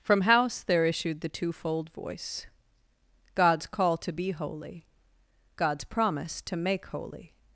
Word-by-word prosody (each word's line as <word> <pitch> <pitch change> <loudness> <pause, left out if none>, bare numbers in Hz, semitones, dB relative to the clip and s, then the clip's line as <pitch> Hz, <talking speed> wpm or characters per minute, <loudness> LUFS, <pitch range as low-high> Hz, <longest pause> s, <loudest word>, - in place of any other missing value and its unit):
From 205 -2 +5
house 235 +4 +5
there 170 -3 +4
issued 165 -1 -1
the 165 - -4
twofold 160 -1 -4
voice - - -8 0.9
God's 170 -4 +5
call 185 -5 +2
to 175 - -6
be 180 +4 -3
holy, 155 0 -9 0.7
God's 150 -2 0
promise 175 -9 -1
to - - -6
make 185 +2 -1
holy. - - -10
170 Hz, 135 wpm, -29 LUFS, 160-190 Hz, 0.9 s, From